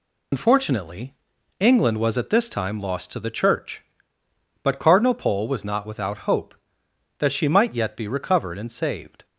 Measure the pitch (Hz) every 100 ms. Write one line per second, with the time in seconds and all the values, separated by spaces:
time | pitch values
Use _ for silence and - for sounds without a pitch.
0 | _ _ _ 139 - 262 262 117 82 87
1 | 127 _ _ _ _ _ 214 254 131 110
2 | 113 117 113 226 - - 95 107 98 90
3 | - 113 110 - 196 - - - _ _
4 | _ _ _ _ _ _ 139 131 160 190
5 | 247 240 117 98 113 127 101 104 101 107
6 | 98 107 - 147 - - _ _ _ _
7 | _ _ 143 - 147 180 233 120 110 -
8 | 104 135 - 180 95 90 117 - 156 92
9 | 67 _ _